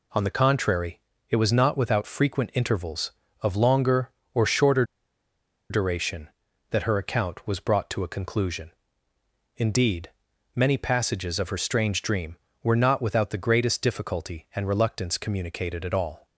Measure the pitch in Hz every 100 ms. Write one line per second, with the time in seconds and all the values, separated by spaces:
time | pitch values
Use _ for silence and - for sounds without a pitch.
0 | _ 107 98 - 131 139 - 87 85 -
1 | _ _ _ 117 107 117 135 139 117 107
2 | - - 143 - 117 127 117 101 85 80
3 | - _ _ _ 107 95 120 135 127 127
4 | 127 _ _ 123 107 - 143 135 120 _
5 | _ _ _ _ _ _ _ 110 92 87
6 | - 85 76 _ _ _ _ 110 113 101
7 | - 127 95 - - 95 - 104 - -
8 | 90 - 92 107 95 85 80 _ _ _
9 | _ _ _ _ _ - 113 113 123 87
10 | 87 _ _ _ _ 123 131 135 - 123
11 | - 98 92 87 92 92 - 120 110 95
12 | - 101 78 80 _ _ 117 117 127 135
13 | 110 113 107 101 110 117 117 - 127 -
14 | 101 87 - 82 _ - 98 101 110 -
15 | 90 - - 98 85 - 90 85 90 95
16 | 82 76 _